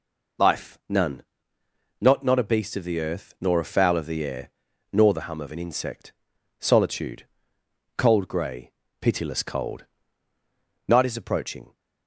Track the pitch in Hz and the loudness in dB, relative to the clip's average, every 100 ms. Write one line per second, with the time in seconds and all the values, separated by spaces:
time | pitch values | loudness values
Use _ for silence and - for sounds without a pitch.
0 | _ _ _ - 98 80 - - _ 98 | _ _ _ 4 4 4 -8 -20 _ 0
1 | 82 65 _ _ _ _ _ _ _ _ | 0 -4 _ _ _ _ _ _ _ _
2 | 120 135 131 127 107 113 107 104 87 82 | 4 4 2 0 0 -2 -2 -8 -4 -4
3 | 80 82 - _ 90 87 80 - 92 85 | -4 -6 -10 _ 0 0 0 2 2 2
4 | 76 80 73 64 65 _ _ _ _ 98 | -2 -6 -4 -8 -12 _ _ _ _ 4
5 | 107 80 80 78 69 80 87 - 76 58 | 4 4 -6 -10 -8 -8 -8 -8 -8 -10
6 | - _ _ _ _ _ - 113 92 - | -18 _ _ _ _ _ 2 4 4 -4
7 | 71 57 - _ _ _ _ _ _ - | -8 -10 -18 _ _ _ _ _ _ 0
8 | 127 107 92 90 76 64 - _ _ _ | 4 4 0 -4 -6 -8 -14 _ _ _
9 | 120 - 78 - - 69 60 58 - _ | -2 -2 -6 -6 -6 -6 -6 -10 -16 _
10 | _ _ _ _ _ _ _ _ - 120 | _ _ _ _ _ _ _ _ 2 2
11 | 127 113 - 90 - 64 58 _ _ _ | 2 -6 -4 -4 -4 -12 -16 _ _ _